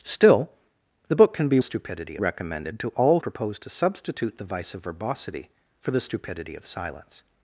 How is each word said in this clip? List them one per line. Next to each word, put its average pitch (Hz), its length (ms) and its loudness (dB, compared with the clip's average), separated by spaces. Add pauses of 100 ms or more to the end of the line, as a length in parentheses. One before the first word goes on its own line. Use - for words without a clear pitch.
Still, 160 460 6 (600)
the 156 60 2
book 202 200 8
can 147 160 0
be 135 120 6
stupidity 85 560 -6
recommended 82 640 -4
to 120 100 -6
all 151 320 4
propose 110 420 -4
to - 100 -16
substitute - 680 -4
the 101 80 -10
vice 90 280 -6
of 92 100 -12
verbosity 87 640 -8 (320)
for 135 100 -4
the 127 80 0
stupidity 85 560 -8
of - 100 -16
silence. - 580 -12 (200)